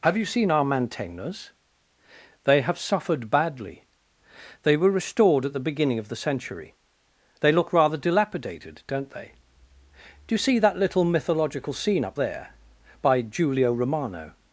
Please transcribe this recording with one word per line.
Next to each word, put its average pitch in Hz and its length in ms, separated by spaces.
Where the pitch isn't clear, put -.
Have 175 140
you 220 80
seen 220 240
our 151 160
Mantegnas? 123 840
They 139 180
have 147 180
suffered 151 500
badly. 127 560
They 151 120
were 170 140
restored 180 560
at 139 80
the 139 60
beginning 139 400
of 107 100
the 120 60
century. 110 580
They 151 100
look 170 200
rather 156 260
dilapidated, 135 880
don't 139 240
they? - 220
Do - 80
you 220 60
see 262 180
that 202 200
little 185 260
mythological 156 720
scene 180 300
up 95 140
there, 92 400
by 131 220
Giulio 131 500
Romano? 120 600